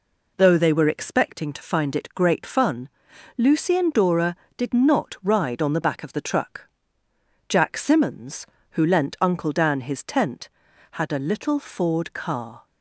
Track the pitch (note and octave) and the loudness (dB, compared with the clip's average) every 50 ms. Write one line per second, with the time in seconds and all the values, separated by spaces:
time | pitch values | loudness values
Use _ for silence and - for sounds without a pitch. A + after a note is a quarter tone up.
0 | _ _ _ _ _ _ _ - F#3+ F#3 F3 D#3+ E3+ E3 D3+ D#3+ D#3 D3+ - - | _ _ _ _ _ _ _ 4 6 6 6 6 4 4 4 4 2 2 0 -2
1 | - - - - - _ - - D#3+ D3 C#3+ - - - - D#3+ D3 C#3+ C3+ D3 | -10 -2 0 0 0 _ -4 -8 -8 -8 -8 -10 -6 -4 -2 -2 -2 -2 -4 -6
2 | - - _ - F3+ F3 E3 - - - - C4+ B3+ F#3 B2 A#2+ B2+ - _ _ | -6 -6 _ 0 2 2 2 0 -4 -4 0 0 0 0 -2 -4 -10 -14 _ _
3 | _ _ - - - - _ - A3+ C4+ D4 D4+ - - F4 F#4 F4+ E4+ - A3+ | _ _ -20 -20 -20 -12 _ 0 4 4 4 2 2 0 0 2 2 2 2 2
4 | F#3+ F3+ E3+ E3+ E3+ F3 F3 _ _ _ _ - D3+ - - A#3+ B3+ D4 D4 - | 2 2 2 2 0 -2 -4 _ _ _ _ -6 -4 0 2 2 4 4 4 2
5 | - _ - - - F#3 A3 G#3 E3 B2+ A#2+ - D#3 C#3+ D3 E3 D3+ D3+ B2 - | 0 _ -18 -6 -2 0 0 2 0 -2 -2 -2 -2 0 0 0 0 -2 -2 -2
6 | - - - D3+ - - - D#3+ - _ _ - - _ _ _ _ _ _ _ | -14 -8 -8 -8 -6 -2 -2 -2 -4 _ _ -20 -20 _ _ _ _ _ _ _
7 | _ _ _ _ _ _ _ _ _ _ - F#3 D3+ - - - - - D4+ D#4+ | _ _ _ _ _ _ _ _ _ _ 2 2 2 0 -2 -8 0 2 2 2
8 | C#4 C3 - - A2+ C3+ - - - _ _ _ _ _ _ - D#3+ D#3+ F#3 E3+ | 2 0 -4 -10 -14 -14 -14 -16 -18 _ _ _ _ _ _ 0 2 2 4 2
9 | C3+ C#3+ - _ F#3+ F3+ F3+ E3+ - D#3 D3 F3 E3 D#3 C#3+ C3+ B2 C3 C#3+ - | 2 -2 -2 _ 0 0 0 -2 -2 -2 0 0 0 0 0 -2 -4 -6 -8 -8
10 | - - - C4+ G#3+ C3+ A#2 - - - _ _ _ _ _ _ _ _ - - | -8 -4 -2 0 0 0 -4 -10 -16 -20 _ _ _ _ _ _ _ _ -6 -6
11 | D#3+ - D3+ C#3 C3+ D#3 G#3 G#3 - D4+ D4 C#4+ - - - - F3+ E3+ D#3+ E3 | -4 -2 -2 -4 -2 -2 -4 -2 -2 -2 -2 -2 -4 -8 -6 -2 -2 0 0 -2
12 | E3 - _ - - - D3+ B2 A#2 A#2 A#2 A#2 _ _ _ _ | -4 -6 _ -10 -6 -6 -6 -6 -6 -10 -14 -20 _ _ _ _